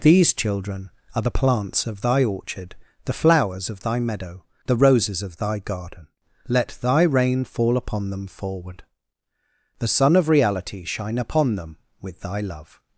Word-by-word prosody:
These 170 +3 +7
children 100 -2 -4 0.3
are - - 0
the - - -2
plants 120 -8 +2
of 105 -3 -8
thy 125 +3 +2
orchard, 95 -4 -6 0.3
the - - -3
flowers 115 - +2
of 100 -3 -10
thy 115 +4 -2
meadow, 95 -7 -6 0.2
the 125 - +2
roses 115 -8 +5
of 95 -5 -10
thy 105 +2 -3
garden. 90 -4 -10 0.4
Let 125 0 -1
thy 130 +7 +3
rain 130 -5 +2
fall 120 +1 0
upon 105 -5 -5
them; 95 0 -7
forward 95 -2 -10 1.0
the 115 - -3
Sun 140 +9 +6
of 180 -4 +3
Reality 100 - +1
shine 110 +7 -5
upon 125 0 0
them 80 -4 -10 0.2
with 95 -2 -12
thy 100 +2 -6
love. 85 -6 -11
105 Hz, 160 wpm, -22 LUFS, 95-125 Hz, 1.0 s, These